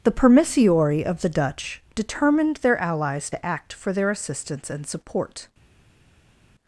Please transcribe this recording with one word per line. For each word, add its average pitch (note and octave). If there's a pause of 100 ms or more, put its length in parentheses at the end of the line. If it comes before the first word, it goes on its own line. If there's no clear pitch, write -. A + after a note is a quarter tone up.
The A3+
permissiori G3
of -
the F#3
Dutch - (140)
determined D4
their A#3+
allies D3+
to -
act E3
for -
their G3
assistance -
and D3
support. - (1200)